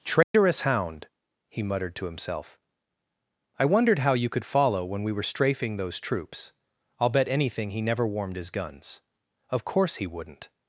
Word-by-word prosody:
"Traitorous 180 Hz, +3 st, +5 dB
hound!" 95 Hz, -, -1 dB, 0.4 s
he -, -, -5 dB
muttered 95 Hz, -3 st, -3 dB
to 95 Hz, -, -5 dB
himself. 85 Hz, -2 st, -6 dB, 1.0 s
"I 135 Hz, -, +4 dB
wondered 220 Hz, +5 st, +5 dB
how 135 Hz, 0 st, +3 dB
you 120 Hz, -1 st, +1 dB
could 125 Hz, -2 st, -3 dB
follow 130 Hz, -10 st, +3 dB
when 100 Hz, +2 st, -5 dB
we 110 Hz, -, -1 dB
were 105 Hz, -1 st, -3 dB
strafing 135 Hz, -2 st, +1 dB
those 95 Hz, -3 st, -4 dB
troops. -, -, -5 dB, 0.5 s
I'll 120 Hz, +1 st, +4 dB
bet 135 Hz, +1 st, +3 dB
anything 125 Hz, -7 st, -1 dB
he 110 Hz, +1 st, -4 dB
never 115 Hz, +1 st, +1 dB
warmed 100 Hz, -3 st, -4 dB
his 90 Hz, 0 st, -4 dB
guns. 80 Hz, -9 st, -6 dB, 0.5 s
Of 125 Hz, -3 st, -2 dB
course 190 Hz, -3 st, +2 dB
he 100 Hz, -, -3 dB
wouldn't!" 80 Hz, -4 st, -12 dB
110 Hz, 170 wpm, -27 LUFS, 95-135 Hz, 1.0 s, Traitorous